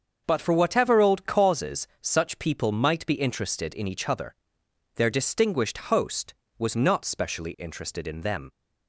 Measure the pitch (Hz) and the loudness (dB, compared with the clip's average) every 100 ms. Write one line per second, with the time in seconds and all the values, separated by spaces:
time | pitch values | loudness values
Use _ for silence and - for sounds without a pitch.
0 | _ _ - 156 - 170 175 247 247 226 | _ _ -2 0 2 2 4 2 4 6
1 | 202 196 - - 196 170 71 - - _ | 6 4 2 4 4 2 -4 -8 -10 _
2 | - - 160 - 165 143 113 104 139 165 | -2 0 0 -2 -2 0 0 2 2 0
3 | - 147 135 - 104 - 80 - 101 92 | -2 0 0 -2 -6 -4 -6 -4 -6 -4
4 | - 127 - _ _ _ _ _ _ - | -4 -4 -6 _ _ _ _ _ _ 0
5 | 117 110 - - 220 156 107 - - 214 | 0 0 -2 0 2 2 -2 -4 0 0
6 | - - - _ _ _ 113 117 143 196 | 0 -8 -10 _ _ _ -2 2 2 0
7 | - - 87 - 82 - 82 - - 87 | -4 -4 -4 -4 -8 -8 -12 -10 -8 -8
8 | 78 78 95 92 67 _ _ _ | -8 -6 -4 -6 -8 _ _ _